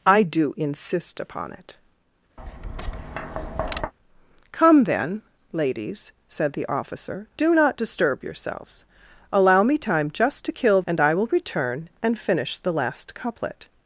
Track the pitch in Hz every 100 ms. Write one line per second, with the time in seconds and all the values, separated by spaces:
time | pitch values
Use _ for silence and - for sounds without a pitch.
0 | - 202 180 160 147 - 151 143 - 175
1 | - - - - 82 - - - _ _
2 | _ _ _ - - - - - - -
3 | - - - - - - - - - _
4 | _ _ _ _ _ - 320 302 214 101
5 | 135 214 _ _ _ 165 143 120 107 208
6 | - _ _ - 151 143 - 139 - -
7 | - 185 214 - 320 330 294 - 226 -
8 | 156 127 - 160 - - - - _ _
9 | _ - _ 202 190 185 220 302 - 160
10 | 151 - 247 - - - 240 196 185 233
11 | 147 170 226 349 - 175 127 127 165 _
12 | 226 226 - 165 123 - 180 160 123 -
13 | - - 247 - - - - _